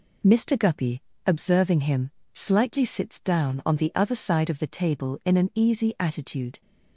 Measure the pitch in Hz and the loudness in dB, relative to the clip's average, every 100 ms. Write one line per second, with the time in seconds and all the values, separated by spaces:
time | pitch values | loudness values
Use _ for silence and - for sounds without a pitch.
0 | _ _ 190 233 - 226 190 - 123 123 | _ _ 4 4 2 2 0 0 -4 -4
1 | - - - 156 - 180 185 165 143 135 | -12 -6 -2 -2 2 2 4 2 2 -2
2 | 131 - - - - 196 240 285 247 - | -2 -8 -14 -8 0 2 0 0 -2 -2
3 | 202 - - 175 139 135 - 151 156 180 | -6 -6 -2 0 0 -2 -2 0 0 0
4 | 202 247 - 165 156 151 151 - 175 147 | -2 -2 0 0 0 -2 -6 -2 -2 -2
5 | 131 131 185 180 180 - 226 220 226 - | -4 -4 0 2 2 0 0 2 -2 -2
6 | 170 156 135 135 123 - _ _ _ | -4 -4 -6 -6 -6 -10 _ _ _